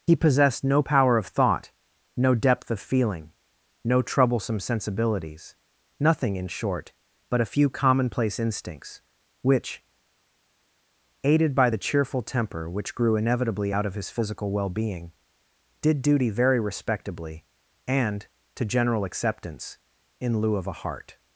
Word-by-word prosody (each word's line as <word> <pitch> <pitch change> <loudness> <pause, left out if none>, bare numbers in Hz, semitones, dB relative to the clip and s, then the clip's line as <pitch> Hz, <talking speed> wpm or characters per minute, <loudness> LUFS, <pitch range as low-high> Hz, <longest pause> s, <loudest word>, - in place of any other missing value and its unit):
He 170 - +8
possessed 140 -5 +4
no 135 +2 +4
power 135 -4 +4
of 105 - -2
thought, - - +1 0.4
no 130 +1 +4
depth 125 +1 +2
of 115 -4 -2
feeling, 100 -11 -1 0.5
no 125 +2 +3
troublesome 120 -5 +1
sensibilities: 100 -7 -3 0.4
nothing, 140 -9 +2
in 90 0 -5
short, - - -5 0.3
but 125 -1 +2
a 110 - -4
few 145 0 +4
commonplace 130 -5 +1
instincts, 105 - -6 0.4
which, 130 0 +1 1.4
aided 155 0 +4
by 130 -2 +5
the 115 -2 0
cheerful 135 +3 0
temper 105 -9 -4
which 100 +3 -6
grew 115 -3 +2
inevitably 110 -3 0
out 100 +1 0
of 100 - -5
his 100 -3 -6
physical 105 -3 -4
well 100 -1 -1
being, 90 -5 -5 0.7
did 155 -3 +2
duty 140 -4 +3
very 125 +3 +3
respectably, 95 -6 -6 0.4
and 115 -6 0 0.3
to - - -3
general 120 -2 +1
acceptance, 95 - -5 0.4
in 120 -3 -1
lieu 110 -1 +1
of 95 - -5
a - - -4
heart. - - -9
115 Hz, 140 wpm, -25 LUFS, 100-130 Hz, 1.4 s, He